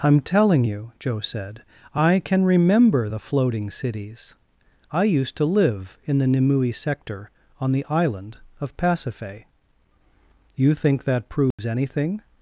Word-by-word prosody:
"I'm 145 0 +6
telling 185 - +3
you," 110 +1 -4
Joe 120 -5 -4
said, 105 +1 -7 0.3
"I 165 +5 +3
can 190 +2 +1
remember 185 - +5
the 110 +1 -6
floating 120 -4 -2
cities! 110 -2 -8 0.6
I 175 +6 +1
used 145 - 0
to 150 - +2
live 135 - 0
in 140 -2 0
the 130 - +1
Nimui 130 -1 +2
sector 110 -7 -6 0.3
on 130 0 -1
the 135 +1 0
island 115 - -2 0.2
of 145 -1 -8
Pasiphae." 125 - -3 1.1
"You 140 +3 +3
think 140 -4 +1
that 125 -5 -2
proves 130 -6 -2
anything?" 140 - -3
135 Hz, 140 wpm, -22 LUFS, 115-155 Hz, 1.1 s, I'm